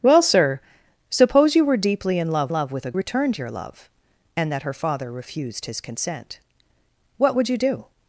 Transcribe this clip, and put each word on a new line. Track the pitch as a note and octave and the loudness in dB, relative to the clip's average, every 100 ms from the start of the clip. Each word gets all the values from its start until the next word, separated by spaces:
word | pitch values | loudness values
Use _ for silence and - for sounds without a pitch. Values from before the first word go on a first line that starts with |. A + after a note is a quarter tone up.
"Well, | B3 D#4+ | 6 6
sir, | E4 G3 C#3+ C3+ _ _ _ _ _ | 6 4 2 -2 _ _ _ _ _
suppose | - B3 C#4 D4+ | 2 6 6 6
you | E4 | 4
were | C#4+ B3 | 2 2
deeply | G3 G3+ - F3+ | 0 0 -2 0
in | E3 | 0
love | D#3 C3+ | 0 0
love | D#3+ C#3 | -2 -4
with | C3+ | -6
a | C3 | -6
returned | F3 - B3+ C#4+ A3 | -6 -4 -2 -2 -4
your | A#2+ | -8
love, | G#2+ - - _ _ _ _ _ - | -10 -12 -16 _ _ _ _ _ -4
and | D#3 | -4
that | C#3+ | -4
her | C#3+ | -6
father | C3+ D#3+ C#3 B2+ | -6 -4 -4 -8
refused | B2 - D#3 C3 - | -10 -10 -8 -8 -8
his | - A2+ | -10 -12
consent. | - A#2 - D3 - - _ _ _ _ _ _ _ _ | -10 -8 -8 -8 -12 -20 _ _ _ _ _ _ _ _
What | C4+ | 2
would | B3+ B3 | 2 -2
you | B3 | 0
do?" | C4 F3 - _ | -2 -2 -10 _